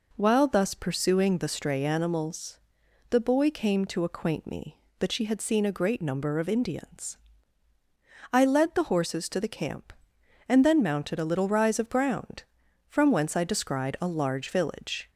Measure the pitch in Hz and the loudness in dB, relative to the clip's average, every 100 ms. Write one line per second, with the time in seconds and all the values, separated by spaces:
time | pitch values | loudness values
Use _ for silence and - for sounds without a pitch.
0 | _ - 202 247 285 208 196 - - - | _ 0 2 4 4 2 0 -4 -6 -2
1 | - 185 196 180 151 - 151 135 147 160 | 2 4 4 2 -2 -4 -2 0 0 0
2 | 170 170 156 - - - _ _ _ _ | 0 -2 -4 -8 -14 -18 _ _ _ _
3 | _ 240 226 262 294 302 208 196 196 - | _ 0 2 2 2 0 0 0 0 -2
4 | 170 - 170 156 - 85 151 - _ _ | -4 -2 -2 -2 -6 -10 -12 -18 _ _
5 | 190 - 214 220 - 214 208 185 180 240 | -4 -2 -4 -4 0 0 0 0 -2 -2
6 | 156 135 147 151 165 226 240 143 - - | -4 -4 -2 -2 -2 -2 -2 -6 -12 -14
7 | - - _ _ _ _ _ _ _ _ | -14 -14 _ _ _ _ _ _ _ _
8 | _ - - 247 269 277 330 - 320 180 | _ -20 0 4 4 4 2 0 0 0
9 | 165 165 - 165 147 - 143 - - - | 0 -6 -6 -6 -6 -6 -8 -8 -14 -20
10 | _ _ _ _ - 262 277 320 190 147 | _ _ _ _ 2 6 6 4 2 0
11 | 147 165 160 170 190 214 220 214 220 254 | -4 -4 -2 0 0 2 2 0 -2 -2
12 | 277 185 - - _ _ _ _ _ - | 0 -4 -8 -18 _ _ _ _ _ 2
13 | 294 185 151 175 170 214 - 135 131 - | 4 4 2 -2 -2 -4 -4 -4 -4 -4
14 | 180 160 135 135 131 185 160 - - - | -4 -2 -2 -2 -4 -2 -2 -6 -10 -10
15 | - | -10